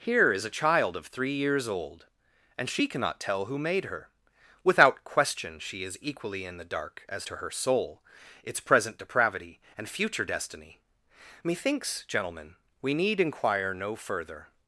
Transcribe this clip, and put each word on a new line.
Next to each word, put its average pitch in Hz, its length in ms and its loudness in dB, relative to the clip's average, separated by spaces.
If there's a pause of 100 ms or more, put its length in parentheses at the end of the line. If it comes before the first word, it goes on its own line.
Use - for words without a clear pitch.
"Here 226 300 6
is 98 120 -2
a 110 40 -6
child 143 460 4
of 82 100 -6
three 131 280 -4
years 139 340 0
old, 85 400 -4 (500)
and 127 100 -4
she - 200 0
cannot 104 320 -2
tell 98 260 -2
who 135 140 -4
made 165 260 -2
her! 85 240 -10 (540)
Without 170 400 8
question, 85 560 0
she 95 240 -8
is 95 180 -8
equally 104 420 -8
in 90 140 -10
the 87 80 -12
dark 82 420 -8
as 98 200 -8
to 87 100 -8
her 82 160 -8
soul, 107 500 0 (440)
its 120 160 -8
present 113 360 4
depravity, 92 600 0 (180)
and 107 120 -10
future 202 360 -4
destiny! 80 600 -8 (600)
Methinks, 269 640 -4
gentlemen, 85 480 -6 (260)
we 139 140 0
need 196 240 0
inquire 101 520 0
no 98 240 -6
further." 80 520 -8 (200)